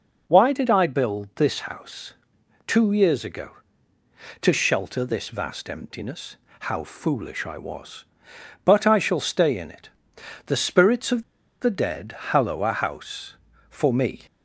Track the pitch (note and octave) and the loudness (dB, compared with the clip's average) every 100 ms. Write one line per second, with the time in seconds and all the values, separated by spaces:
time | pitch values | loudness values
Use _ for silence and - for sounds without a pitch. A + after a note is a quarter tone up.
0 | _ _ _ F3+ B3 C#4 B3 G3 E3+ C3+ | _ _ _ 6 6 2 2 4 4 2
1 | A#2+ G#2 G#2 - D3 - - - - - | 0 -2 -8 0 0 0 -10 -14 -16 -16
2 | - _ _ _ _ _ - A#3 G#3+ G#3 | -18 _ _ _ _ _ 0 2 2 4
3 | F#3 C3 F#2 - D2 - _ _ _ _ | 4 2 -4 -10 -12 -16 _ _ _ _
4 | _ _ - - - D3+ - G#2+ G2 - | _ _ -20 0 0 2 0 -2 -2 -6
5 | B2 G#2+ - G#2 D#2 - - D#2+ D#2+ - | -4 -4 -4 -6 -6 -8 -12 -12 -12 -10
6 | G2+ E3+ - - _ _ - E2+ D2+ - | -10 -10 -16 -18 _ _ -6 -6 -6 -6
7 | E3 B2+ D2+ - - D2+ D#2 D#2 - - | -4 -4 -6 -8 -8 -10 -10 -12 -14 -20
8 | _ _ - - - - - G3+ G#3+ G#3+ | _ _ -20 -20 -20 -2 4 6 6 4
9 | - E3 - - D#3+ G#2 E2 - - _ | 2 -2 -2 2 2 2 -6 -14 -20 _
10 | _ - - - - C3+ - - F#3 A#3+ | _ -20 -20 -20 -4 -2 2 4 6 4
11 | - A#3+ - _ _ _ B3 F#3 G2 D#2 | 0 -4 -4 _ _ _ -2 0 -4 -4
12 | G#2 - - D3 A2 D#2 G#2 G#2+ E2+ C#2+ | -12 -12 0 2 2 0 -2 0 -4 -4
13 | - - - - _ _ _ - C#3 B2 | -14 -14 -16 -20 _ _ _ 0 0 2
14 | A#2 - - _ | -2 -4 -20 _